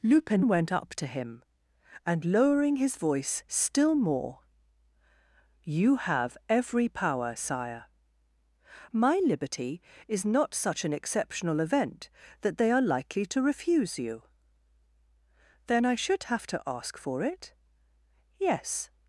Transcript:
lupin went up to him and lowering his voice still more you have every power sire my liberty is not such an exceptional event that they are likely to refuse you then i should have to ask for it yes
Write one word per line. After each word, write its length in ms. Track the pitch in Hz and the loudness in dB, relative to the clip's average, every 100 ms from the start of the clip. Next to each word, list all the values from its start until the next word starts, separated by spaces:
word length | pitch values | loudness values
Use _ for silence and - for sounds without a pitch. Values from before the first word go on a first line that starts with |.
lupin 440 | 220 302 - 208 269 | 4 4 4 2 4
went 240 | 175 165 | 4 2
up 240 | 185 - | -2 -4
to 100 | - | -8
him 380 | 143 127 117 117 _ _ _ _ _ - | -6 -6 -8 -12 _ _ _ _ _ -8
and 200 | - 170 | -2 0
lowering 520 | 165 196 277 285 294 277 | 2 4 6 4 2 2
his 180 | 262 | 0
voice 480 | - 160 139 - - - | 0 0 0 -2 -6 -4
still 460 | - - 277 311 302 | -4 0 2 4 4
more 440 | 190 135 123 - _ _ _ _ _ _ _ _ _ _ _ _ | 2 0 -4 -12 _ _ _ _ _ _ _ _ _ _ _ _
you 320 | - 151 220 269 | -6 2 4 2
have 420 | - 139 123 - - | 2 0 0 -6 0
every 400 | 226 240 240 240 | 0 2 0 0
power 480 | - 180 131 120 113 | 0 -2 0 -2 -6
sire 500 | - 131 120 117 - _ _ _ _ _ _ _ _ - - | -6 -4 -6 -10 -16 _ _ _ _ _ _ _ _ -20 -6
my 280 | 220 247 359 | 2 4 4
liberty 600 | 339 151 139 - 123 165 _ - - | 2 0 -2 -4 -6 -8 _ -20 -6
is 160 | 208 | -4
not 300 | 208 247 302 | 0 2 0
such 300 | - 202 156 | -2 -4 -2
an 100 | 160 | -2
exceptional 680 | 147 - 214 - - 175 156 | -4 -2 -4 -4 -4 -2 0
event 500 | 160 277 208 - - _ - - | 0 0 0 -6 -20 _ -20 -6
that 160 | 214 170 | -6 0
they 140 | 226 | 2
are 100 | 247 | 2
likely 440 | 240 127 - 202 208 | 2 0 -2 -6 -2
to 160 | 262 | 0
refuse 560 | 269 - - 330 208 - | 0 0 0 0 0 -4
you 260 | 117 113 _ _ _ _ _ _ _ _ _ _ _ _ _ _ - | -8 -10 _ _ _ _ _ _ _ _ _ _ _ _ _ _ -2
then 180 | 240 | 2
i 120 | 247 240 | 2 0
should 280 | - 381 | 0 -2
have 220 | - 233 - | 0 -6 -4
to 140 | 180 - | -6 -6
ask 300 | 123 - - | -8 -10 -10
for 260 | 143 131 | -6 -4
it 320 | 233 370 - _ _ _ _ _ _ _ _ _ | -4 -6 -16 _ _ _ _ _ _ _ _ _
yes 520 | 381 - - - - _ | 0 0 -4 -10 -10 _